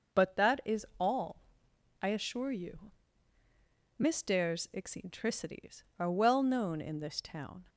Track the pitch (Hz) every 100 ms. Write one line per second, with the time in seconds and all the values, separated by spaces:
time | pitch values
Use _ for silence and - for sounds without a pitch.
0 | _ - 190 - 208 269 - 214 - -
1 | 185 254 170 - - _ _ _ _ _
2 | 190 208 - 240 269 226 175 160 208 -
3 | _ _ _ _ _ _ _ _ _ -
4 | 277 330 - 185 170 165 - - - -
5 | 180 - 220 - 160 - - - _ -
6 | 175 180 226 262 262 254 196 160 139 151
7 | 151 - - 165 135 180 -